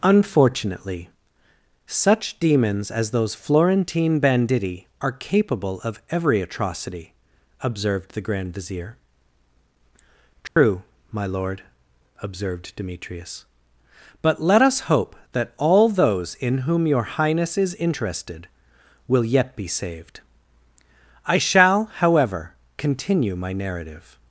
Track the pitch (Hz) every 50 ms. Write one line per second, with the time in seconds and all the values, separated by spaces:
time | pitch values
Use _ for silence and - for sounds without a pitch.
0 | - 185 196 202 202 - - 156 135 127 131 - - 101 90 - - 98 92 85
1 | 85 - _ _ _ _ _ _ _ _ _ _ _ _ _ _ _ - - -
2 | - 196 220 233 - - - _ 170 160 151 135 117 104 101 101 104 - 110 113
3 | 113 107 117 117 113 104 - - - - 147 151 170 180 190 196 180 - - 165
4 | 165 160 160 151 135 139 127 123 120 113 131 117 98 92 90 90 _ _ _ _
5 | - 131 127 - - - 190 208 208 - 139 98 92 95 95 92 - 117 107 -
6 | _ _ - 170 170 156 120 101 92 - - - 110 92 87 - - - 90 85
7 | 80 _ _ _ _ _ _ _ _ _ _ _ - 123 113 101 101 107 98 95
8 | 90 _ - 110 98 - 104 95 95 92 85 101 90 - 98 87 85 104 113 _
9 | _ _ _ _ _ _ _ _ _ _ _ _ _ _ _ _ _ _ _ _
10 | _ _ _ _ _ _ _ _ _ - _ 160 139 113 95 92 - _ _ _
11 | _ _ - 107 101 95 95 95 95 95 95 95 - _ _ _ _ _ _ _
12 | _ _ _ _ - 101 92 90 104 95 90 87 - - _ - 98 90 90 87
13 | - - 90 85 85 - - - _ _ _ _ _ _ _ _ _ _ _ -
14 | - - _ _ - 160 151 - 156 170 196 226 262 269 262 - - - 165 120
15 | 92 - - - - _ - 123 117 117 _ - 143 160 180 202 220 233 208 185
16 | 160 120 101 90 87 - - - 127 123 127 131 127 147 170 170 165 156 143 123
17 | 110 - - - 156 156 160 165 170 165 - 196 196 180 180 - 170 170 160 -
18 | 120 95 82 - - - 85 80 85 _ _ _ _ _ _ _ _ _ _ _
19 | _ - 127 127 117 113 123 131 123 131 _ - 98 87 - - 104 87 85 80
20 | 82 - _ - _ _ _ _ _ _ _ _ _ _ _ _ _ _ _ _
21 | _ _ _ _ _ - 165 190 - - - 190 185 185 190 208 220 214 - -
22 | 175 170 170 156 135 104 95 82 82 - _ _ _ _ _ - - 147 135 131
23 | - - 202 180 123 101 92 90 92 92 95 98 98 95 90 87 80 78 78 78
24 | - - _ _ _ _